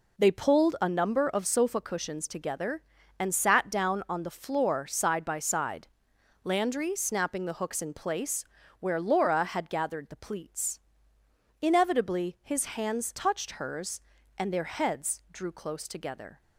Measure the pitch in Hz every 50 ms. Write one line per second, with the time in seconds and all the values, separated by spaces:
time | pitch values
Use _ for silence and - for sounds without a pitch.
0 | _ _ _ - 202 196 143 - - 277 285 302 311 330 - - 190 180 180 175
1 | 175 202 226 262 285 294 - 202 185 - - 240 240 240 - 214 - - 180 170
2 | - - 151 156 156 - - 160 - 156 135 139 170 220 294 320 _ _ _ _
3 | _ _ _ _ 185 196 180 - - 202 202 240 - 196 208 202 190 185 196 202
4 | - - 180 175 170 170 - - - - 269 285 262 196 151 131 143 - - -
5 | 208 170 165 165 160 165 156 156 - - - 160 147 120 98 82 - _ _ _
6 | _ _ _ _ _ _ _ _ _ 185 185 196 214 240 247 285 311 349 403 -
7 | - - 220 196 180 165 - 185 185 175 165 - 190 170 - - 170 151 151 -
8 | - 180 160 175 269 285 - - - _ _ _ - - _ _ - 185 170 165
9 | 175 202 285 359 294 185 156 160 175 180 - 185 170 - - 160 160 156 165 156
10 | 147 _ 156 _ - - 214 185 151 - _ - - - - - _ _ _ _
11 | _ _ _ _ _ _ _ _ _ _ _ _ - 320 330 349 359 359 330 254
12 | 202 185 180 180 175 175 - _ _ - 285 269 - - - 226 214 214 220 233
13 | 233 - - - - 381 403 - - - - - 143 131 143 151 185 - - -
14 | _ _ _ _ _ _ _ - 190 196 180 180 160 - - - 311 233 156 135
15 | - - - - _ _ - - 185 175 165 - - 156 156 156 - - - 165
16 | 156 139 131 117 110 82 - _ _ _ _